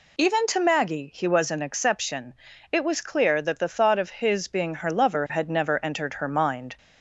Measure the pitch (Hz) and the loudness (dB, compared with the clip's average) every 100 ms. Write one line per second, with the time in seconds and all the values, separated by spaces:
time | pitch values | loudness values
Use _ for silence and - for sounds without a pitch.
0 | _ - 339 440 453 370 349 320 196 156 | _ 0 2 2 2 2 4 4 2 -4
1 | 139 - 180 175 160 156 147 - 247 208 | -8 -4 2 2 2 -2 -4 0 0 0
2 | - 139 120 - - - - 339 302 320 | -4 -6 -10 -18 -20 -20 -4 -2 0 -2
3 | - 311 202 151 156 160 175 - 220 208 | -2 2 4 2 0 -2 -4 2 4 4
4 | 185 - 226 202 180 190 170 160 170 165 | -2 -2 0 0 -2 -4 -4 -4 -2 2
5 | 262 151 147 160 156 160 151 151 156 151 | 2 2 -2 -2 0 0 0 0 -2 -4
6 | 147 - 143 147 156 127 127 - _ _ | -6 -4 -2 0 0 -2 -10 -16 _ _